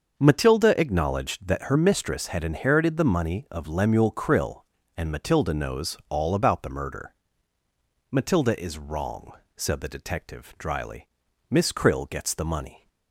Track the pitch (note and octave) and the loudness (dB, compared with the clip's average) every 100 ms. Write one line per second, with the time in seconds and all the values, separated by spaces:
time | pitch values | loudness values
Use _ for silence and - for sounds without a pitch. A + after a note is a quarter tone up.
0 | _ _ C#3+ - A#3 A3 A3 - D3+ F2+ | _ _ 4 8 6 6 6 4 2 2
1 | C#2+ C2+ C2+ - F#2 F#2 - C#3+ F3+ - | 0 -2 -6 -10 -4 -4 2 4 4 2
2 | - C2+ - F2 D#2+ D#2 B2+ D3+ E3 D#3+ | -4 -6 -4 -4 -4 -2 0 2 2 0
3 | D#3 F2 E2 F#2+ - E2+ D#2 E2 G#2+ A2 | 2 2 0 -4 -6 -10 -6 0 2 4
4 | A2 - - B2 A#1+ - _ _ _ - | 2 0 0 0 0 -8 _ _ _ -8
5 | D#2+ D2+ - E3 F2 D2+ C2+ C2 D#2+ - | -6 -6 0 2 2 -2 -4 -6 -8 -10
6 | _ D2 D#2+ G2+ B2 F2 C2+ C2+ C#2 - | _ -4 -2 0 0 0 -6 -10 -10 -10
7 | - _ _ _ _ _ _ _ _ _ | -16 _ _ _ _ _ _ _ _ _
8 | _ C3+ - F3+ A#2 G#2+ F2 D#2 D2 D2+ | _ -4 0 2 2 -2 -6 -10 -8 -6
9 | C2 A1 - - _ - - C#2+ D2 C#2 | -6 -10 -16 -20 _ -8 -4 -4 -6 -12
10 | - E2 - B1 - - D#2+ C#2 A1+ A1 | -8 -8 -8 -18 -18 -12 -6 -6 -6 -14
11 | _ _ _ _ _ D3 E3+ - B2 C2+ | _ _ _ _ _ 0 0 2 2 2
12 | C#2+ D#2 - - D#2+ D#2 C2 - _ _ | -4 -6 -6 -4 -4 -4 -6 -18 _ _
13 | _ | _